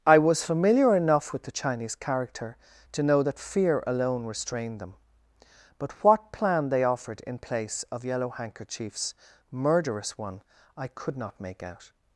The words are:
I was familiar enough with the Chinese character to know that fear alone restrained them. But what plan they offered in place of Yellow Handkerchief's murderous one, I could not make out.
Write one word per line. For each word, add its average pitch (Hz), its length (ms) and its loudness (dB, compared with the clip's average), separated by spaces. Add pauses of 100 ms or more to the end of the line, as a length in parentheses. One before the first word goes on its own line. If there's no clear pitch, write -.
I 156 120 10
was 160 260 4
familiar 208 540 4
enough 160 380 2
with 139 100 -8
the - 80 -10
Chinese 117 440 -6
character 123 600 -6 (360)
to - 100 -4
know 143 220 4
that 139 160 -2
fear 180 480 0
alone 127 380 -2
restrained 113 540 -8
them. 95 160 -12 (840)
But - 240 -8
what 214 280 6
plan 170 380 0
they 131 140 2
offered 123 380 -2
in 123 180 -10
place 110 520 -6
of 120 140 -10
Yellow 127 240 -2
Handkerchief's - 840 -10 (360)
murderous 135 640 -2
one, 98 260 -10 (340)
I 131 100 -8
could - 300 -10
not 110 240 -10
make 92 220 -12
out. 90 280 -14 (240)